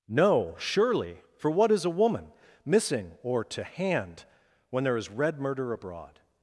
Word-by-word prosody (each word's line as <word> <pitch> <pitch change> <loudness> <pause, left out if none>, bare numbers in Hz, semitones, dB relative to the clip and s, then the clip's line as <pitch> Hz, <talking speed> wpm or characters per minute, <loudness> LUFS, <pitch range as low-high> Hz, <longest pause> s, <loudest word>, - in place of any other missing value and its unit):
"No, - - +4
surely; 85 0 +1 0.2
for 150 - 0
what 215 +7 +5
is 210 -4 +3
a - - +3
woman, 215 +7 +1 0.3
missing 105 - +1
or 125 -2 -1
to - - -7
hand, 160 - -3 0.4
when 130 +1 -1
there 130 -3 +1
is 110 -4 -6
red 145 +8 -1
murder 135 -3 -3
abroad? 90 -6 -10
135 Hz, 160 wpm, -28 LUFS, 105-175 Hz, 0.4 s, what